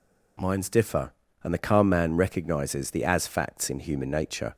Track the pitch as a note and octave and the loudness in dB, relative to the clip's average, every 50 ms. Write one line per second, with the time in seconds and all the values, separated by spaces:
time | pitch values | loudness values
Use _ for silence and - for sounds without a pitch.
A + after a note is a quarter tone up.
0 | _ _ _ _ _ _ _ - F#2+ F#2 F#2+ G2 F#2 - - A#2 A2 - - D2 | _ _ _ _ _ _ _ -4 -2 -2 -2 -2 -4 2 2 2 2 2 -2 -4
1 | C2+ - _ _ _ _ _ _ - E2+ E2+ E2+ - - G#2+ G#2 G2+ G2 F#2 E2+ | -4 -4 _ _ _ _ _ _ -4 -4 -4 -4 0 4 6 6 6 6 4 4
2 | E2+ E2 E2 E2+ F#2 F2+ - F#2+ D#2+ E2 E2 D2 C#2+ C#2 - C#2 C2+ - - - | 2 2 4 2 2 2 0 -6 -4 -2 -2 -2 -2 -4 -4 -6 -6 -4 -4 -2
3 | A#1 E2 F2+ E2 - - - - D2 - _ - - - C2+ C#2 D2+ E2 D2 C#2 | 0 2 2 0 0 -2 -4 -4 -4 -4 _ -10 -6 -6 -6 -6 -4 -4 -4 -4
4 | C2 C2+ C#2+ D#2 D#2 - - - - A1 - | -2 -2 -2 -2 -2 -4 -6 -6 -6 -6 -6